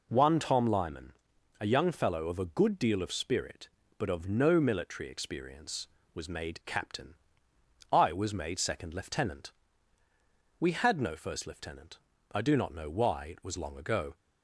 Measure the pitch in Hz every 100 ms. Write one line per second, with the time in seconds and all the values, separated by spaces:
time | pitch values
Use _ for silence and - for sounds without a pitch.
0 | _ 117 147 160 - 131 120 101 85 67
1 | 65 - _ _ _ _ 104 127 180 -
2 | 110 82 80 87 90 - 220 196 120 101
3 | 85 - - 117 62 - - _ _ _
4 | 98 87 90 107 143 175 135 95 73 -
5 | 67 65 - 78 65 69 - - - _
6 | _ 90 78 82 82 80 - - - -
7 | 64 - _ _ _ _ _ _ - 156
8 | 131 85 104 104 80 92 - 82 85 87
9 | - - 117 69 - _ _ _ _ _
10 | _ _ _ _ _ _ 170 165 240 180
11 | 101 78 92 78 - - - 67 76 -
12 | _ _ _ 104 120 143 95 76 78 90
13 | 117 73 71 90 95 90 73 69 80 107
14 | 71 - _ _